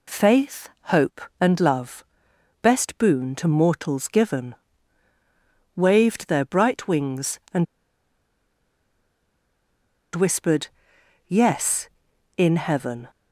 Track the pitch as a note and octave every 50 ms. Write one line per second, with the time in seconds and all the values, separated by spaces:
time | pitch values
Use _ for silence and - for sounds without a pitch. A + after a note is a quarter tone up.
0 | _ - - - - G3+ A#3 C4+ C4+ - - - - - _ _ _ - - D#3+
1 | C#3 - _ - - - _ _ F3 F3+ F#3 - F3+ D3+ C3+ B2+ B2 B2 - -
2 | _ _ _ _ _ _ _ _ _ _ _ _ - A3 B3+ B3 - - - _
3 | A#3 G#3 D3+ B2+ B2+ C3 C3+ - - E3+ D3+ D#3 D#3+ E3+ D#3 _ - E3 C#3 C3+
4 | - - - G#3+ A3+ - - C3 A#2+ G2 - _ _ _ _ _ _ _ _ _
5 | _ _ _ _ _ _ _ _ _ _ _ _ _ _ _ F3+ F3+ F#3 G3+ G#3+
6 | A3+ A#3 - - - - D#3+ C#3+ C#3 _ - F3+ G#3+ B3+ - - - - F3 D3
7 | C#3+ C3+ C3 C3 C#3 - - _ _ _ - F3+ E3+ _ _ _ _ _ _ _
8 | _ _ _ _ _ _ _ _ _ _ _ _ _ _ _ _ _ _ _ _
9 | _ _ _ _ _ _ _ _ _ _ _ _ _ _ _ _ _ _ _ _
10 | _ _ - E3+ F#3+ F3+ - - - E3+ D#3 D3 - - _ _ _ _ _ _
11 | _ _ _ _ _ _ F3 G#3 A#3+ A3 - - - - - - - - _ _
12 | _ _ _ _ _ _ _ - F3+ E3 E3 E3+ - - D3+ C3+ - B2+ A#2+ A#2+
13 | A#2 - _ _ _ _